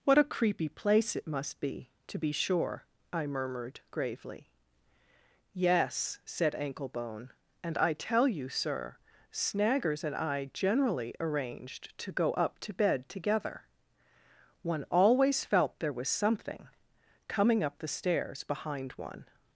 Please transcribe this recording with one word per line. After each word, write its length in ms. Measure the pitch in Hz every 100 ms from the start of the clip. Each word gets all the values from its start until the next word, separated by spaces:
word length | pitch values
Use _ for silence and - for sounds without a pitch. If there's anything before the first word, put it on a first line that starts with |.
"What 140 | - 277
a 60 |
creepy 440 | 294 - 220 202 156
place 480 | - 208 214 220
it 120 | - -
must 320 | 147 - -
be, 320 | 143 - 127 _ -
to 100 | 170
be 140 | 151
sure," 540 | 143 - 180 131 107 _ _ _
I 140 | 170 147
murmured, 540 | 139 131 127 120 - _
gravely. 580 | 165 131 120 127 90 - _ _ _ _ _ _ _ _ _ _
"Yes!" 640 | 185 175 175 131 - - -
said 300 | - - 156
Anklebone, 760 | - 143 131 135 120 120 107 127 _ _ _
"and 160 | 170 160
I 160 | 170
tell 340 | 160 - 233 269
you 220 | 175 131
sir, 480 | - 156 131 60 - _ _ _
Snaggers 720 | - - 196 214 269 170 151
and 120 | 156
I 300 | 131 156 139 139
generally 580 | - 190 240 262 147 120 -
arranged 760 | 160 147 127 127 127 - - -
to 120 | -
go 200 | 165 160
up 240 | - 170 _
to 120 | -
bed 360 | - 208 135 -
together; 580 | 185 202 214 - - _ _ _ _ _ _ _ - _ _
one 220 | 165 156
always 600 | - 175 202 254 277 269
felt 320 | - 190 147 _
there 160 | 156
was 160 | 120 135
something 600 | - 208 226 - - - _ _ _ _ _ -
coming 360 | - 214 226
up 140 | 151 _
the 100 | 156
stairs 560 | - 185 160 - -
behind 500 | - 143 156 143 131
one. 340 | - 82 - 135 _ _